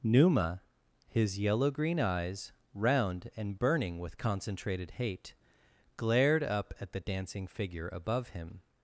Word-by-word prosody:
Numa, 120 - +6 0.5
his 105 -4 +1
yellow 105 +7 +3
green 155 +4 0
eyes 90 -4 -1 0.2
round 105 -4 +1
and 100 -3 -6
burning 125 - +2
with 85 -2 -9
concentrated 95 -4 -3
hate, 115 -7 -5 0.6
glared 135 +7 +5
up 105 -7 -2
at 95 - -10
the 95 - -3
dancing 95 0 -5
figure 90 -4 -6
above 115 +9 -3
him. 85 +1 -11
100 Hz, 130 wpm, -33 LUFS, 90-125 Hz, 0.6 s, Numa